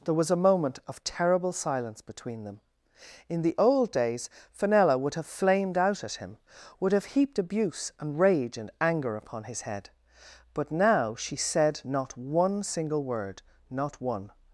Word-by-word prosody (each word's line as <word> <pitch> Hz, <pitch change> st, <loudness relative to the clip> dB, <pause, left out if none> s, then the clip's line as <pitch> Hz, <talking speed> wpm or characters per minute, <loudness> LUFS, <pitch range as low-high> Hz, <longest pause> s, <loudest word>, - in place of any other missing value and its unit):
There 165 Hz, -, 0 dB
was 165 Hz, +1 st, +2 dB
a 180 Hz, +1 st, +4 dB
moment 165 Hz, -9 st, +3 dB
of 135 Hz, -, -13 dB
terrible 180 Hz, +1 st, +1 dB
silence 120 Hz, -9 st, -4 dB
between 115 Hz, -3 st, -12 dB
them. 100 Hz, 0 st, -14 dB, 0.7 s
In 170 Hz, 0 st, -3 dB
the 165 Hz, -1 st, +1 dB
old 245 Hz, +1 st, +5 dB
days 120 Hz, 0 st, -1 dB, 0.2 s
Fenella 200 Hz, -8 st, +5 dB
would 145 Hz, +4 st, -3 dB
have 165 Hz, -2 st, -8 dB
flamed 190 Hz, -1 st, +2 dB
out 195 Hz, +2 st, +2 dB
at 110 Hz, -, -6 dB
him, 95 Hz, +2 st, -13 dB, 0.4 s
would 190 Hz, +2 st, +1 dB
have 200 Hz, -1 st, +1 dB
heaped 280 Hz, -4 st, +2 dB
abuse 200 Hz, -2 st, -2 dB
and 150 Hz, 0 st, -6 dB
rage 155 Hz, -11 st, +4 dB
and 110 Hz, -3 st, -11 dB
anger 155 Hz, -9 st, +1 dB
upon 110 Hz, +1 st, -11 dB
his 120 Hz, -3 st, -7 dB
head; 100 Hz, -3 st, -9 dB, 0.6 s
but 150 Hz, 0 st, -4 dB
now 180 Hz, -, +3 dB
she 145 Hz, -, -6 dB
said 150 Hz, +1 st, +2 dB
not 135 Hz, 0 st, -4 dB
one 175 Hz, +11 st, 0 dB
single 155 Hz, -5 st, -2 dB
word, 110 Hz, -7 st, -6 dB, 0.3 s
not 140 Hz, +3 st, -5 dB
one. 105 Hz, -5 st, -5 dB
150 Hz, 170 wpm, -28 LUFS, 120-185 Hz, 0.7 s, old